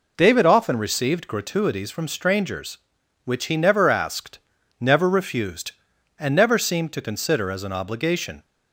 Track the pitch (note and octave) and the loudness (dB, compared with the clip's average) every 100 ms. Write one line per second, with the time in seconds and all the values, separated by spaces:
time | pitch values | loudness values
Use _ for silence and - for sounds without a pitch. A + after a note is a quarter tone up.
0 | _ - F3+ B3 E3 A3 - A#2+ G#2+ - | _ 4 4 6 6 6 4 -2 -2 -2
1 | B2 E3+ - G#2 - F#3+ G3+ G2 G#2 - | -2 -2 -4 -8 -4 -2 -2 -4 -8 -8
2 | D#3+ - F3+ G#3 E3+ E2 - - _ _ | -8 -4 0 0 -2 -6 -10 -16 _ _
3 | _ _ - B2 - D#3+ F3 G#3 E3+ G#2+ | _ _ -6 -4 -2 2 2 4 4 2
4 | D#2+ - - - _ _ _ _ B2 D3 | -2 -6 -12 -20 _ _ _ _ 4 4
5 | F3+ F#3+ F#3 B2+ G2 E2 - _ _ _ | 4 0 0 -4 -4 -6 -14 _ _ _
6 | _ _ D3 D3 A3+ A#3 - E3+ D#3+ - | _ _ 0 4 4 2 0 -4 -4 -8
7 | - G#2+ - D3 F#2+ F#2+ G2 F#2 F#2+ A#2 | -8 -6 -2 0 0 -4 -6 -6 -6 -4
8 | D#3+ F3 - D2+ _ _ _ | -2 -2 -6 -12 _ _ _